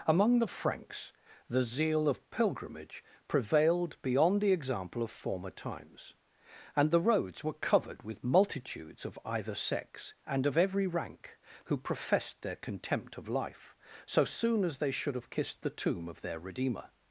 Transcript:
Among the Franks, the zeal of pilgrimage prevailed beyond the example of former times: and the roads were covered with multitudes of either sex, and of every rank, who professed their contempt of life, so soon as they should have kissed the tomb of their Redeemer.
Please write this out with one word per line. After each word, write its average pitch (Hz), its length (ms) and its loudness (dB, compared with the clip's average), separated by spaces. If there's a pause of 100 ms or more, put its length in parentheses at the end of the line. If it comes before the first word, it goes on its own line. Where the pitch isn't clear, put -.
Among 214 320 4
the 233 80 2
Franks, - 640 -4 (340)
the 127 160 2
zeal 156 460 0
of - 220 -2
pilgrimage 78 720 -4 (240)
prevailed 156 720 2
beyond 156 400 4
the 202 100 4
example 120 520 -2
of 113 80 -4
former 92 400 -4
times: - 640 -10 (600)
and 147 140 4
the 170 100 4
roads 170 440 0
were 151 100 -2
covered - 480 0
with 107 220 -8
multitudes 123 840 0
of 98 180 -8
either 110 300 -4
sex, - 640 -4 (100)
and 135 220 0
of 139 100 2
every 190 300 2
rank, 131 500 -6 (280)
who 147 120 0
professed - 640 -2
their 92 140 -4
contempt - 640 -4
of - 100 -10
life, 113 460 -4 (320)
so 147 180 4
soon 226 400 0
as 156 140 -4
they 143 100 0
should 135 240 -2
have 120 160 -6
kissed - 320 -4
the 147 80 -2
tomb 85 400 -2
of 82 120 -12
their 85 180 -6
Redeemer. 95 500 -4 (220)